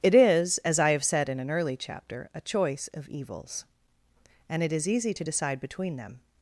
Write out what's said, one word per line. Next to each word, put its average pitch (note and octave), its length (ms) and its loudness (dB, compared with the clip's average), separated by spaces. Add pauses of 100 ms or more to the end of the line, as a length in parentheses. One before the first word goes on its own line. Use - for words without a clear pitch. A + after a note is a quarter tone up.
It F#3+ 120 6
is, F3+ 440 6
as E3 200 0
I D3+ 120 4
have C#3+ 120 0
said D3 260 0
in C3 100 -4
an C3 120 -6
early D#3 260 -4
chapter, - 560 -12
a - 80 -12
choice D#3 520 -2
of D3 140 -12
evils; - 580 -12 (840)
and D#3+ 140 -2
it D#3+ 100 -2
is D#3 140 -2
easy A3+ 260 0
to E3+ 120 -6
decide D3 380 -4
between E3+ 360 -8
them. A#2+ 240 -12 (220)